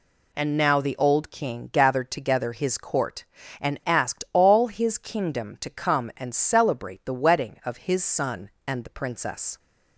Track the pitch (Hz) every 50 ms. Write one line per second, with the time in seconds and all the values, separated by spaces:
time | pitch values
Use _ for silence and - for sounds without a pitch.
0 | _ _ _ _ _ _ _ 143 147 151 147 151 151 147 147 143 135 143 - -
1 | 143 143 143 151 156 - - - 151 127 117 120 123 123 - 147 135 135 131 131
2 | 123 _ - 139 135 135 131 127 127 120 117 - 147 131 - - - - - 135
3 | 113 - _ - - _ _ - - - - - - 143 143 - _ 175 170 156
4 | 127 120 - _ - _ - 180 185 196 208 226 247 233 196 - 185 180 214 -
5 | _ - - 220 196 165 135 123 110 104 98 - - - _ - - 180 160 135
6 | 120 110 - - 135 123 117 - - - - 226 233 214 151 120 - 95 95 -
7 | _ 139 131 123 131 160 175 160 123 104 - - - 139 - - - - 180 185
8 | 180 - - 180 143 131 117 87 98 98 _ _ _ - 135 123 113 - _ -
9 | 143 127 120 - - 107 - - - - - _ _ _ _ _ _ _ _